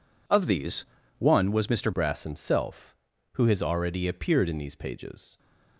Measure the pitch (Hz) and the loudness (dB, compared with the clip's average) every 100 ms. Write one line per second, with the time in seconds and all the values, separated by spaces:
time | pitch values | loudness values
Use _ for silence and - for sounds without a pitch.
0 | _ _ _ 208 160 85 73 - - _ | _ _ _ 2 4 0 0 -6 -8 _
1 | _ _ 127 139 95 107 104 117 113 92 | _ _ 2 4 4 0 0 0 0 0
2 | 76 - 80 73 - 139 60 - - _ | -2 -2 -8 -8 -2 0 -2 -10 -20 _
3 | _ _ _ - 117 98 80 87 87 87 | _ _ _ 0 2 2 0 0 -2 -2
4 | 90 - - 151 87 78 71 - 71 58 | -2 -4 0 2 2 -2 -6 -8 -8 -8
5 | - - - - _ _ _ | -12 -14 -18 -20 _ _ _